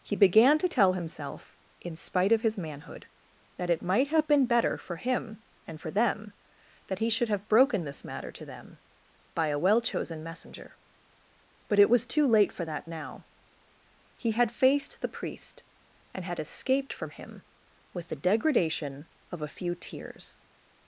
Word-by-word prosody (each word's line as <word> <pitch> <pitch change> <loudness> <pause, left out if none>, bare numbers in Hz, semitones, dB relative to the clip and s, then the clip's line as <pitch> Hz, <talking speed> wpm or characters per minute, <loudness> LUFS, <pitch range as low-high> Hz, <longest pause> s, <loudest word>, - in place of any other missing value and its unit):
He 205 - -4
began 220 - +6
to 365 - 0
tell 195 - +3
himself, 160 -5 -6 0.2
in 175 -2 -8
spite 180 +4 +1
of 225 -1 +4
his 225 -1 0
manhood, 155 -5 -9 0.5
that 180 -1 -4
it 170 - +1
might 200 +10 +2
have 310 +1 +1
been 290 -3 +4
better 235 -1 +1
for 175 - -8
him 225 +2 -3 0.3
and 160 -1 -9
for 155 - -6
them 215 0 0 0.5
that 190 0 -4
he 225 +1 0
should 225 +1 +1
have 205 0 -2
broken 220 - +4
this 140 -1 0
matter - - -7
to - - -10
them - - -13 0.6
by 160 - +1
a 145 -1 -1
well 200 +8 +4
chosen 165 -8 -2
messenger. 165 +1 -5 0.9
But 205 - +1
it 205 - +8
was 240 0 +4
too 300 +2 +2
late 220 -4 +4
for 170 - -5
that 160 0 -6
now. 160 -2 -9 0.9
He 230 -2 -1
had 235 0 +2
faced 265 +5 +1
the - - -1
priest - - -5 0.5
and 185 - -6
had 175 -2 -5
escaped 270 - +3
from - - -7
him - - -13 0.5
with 175 -2 -7
the - - -4
degradation 165 - 0 0.2
of 175 -3 -7
a 150 - -3
few 175 +2 -5
tears. - - -6
200 Hz, 170 wpm, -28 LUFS, 165-235 Hz, 0.9 s, it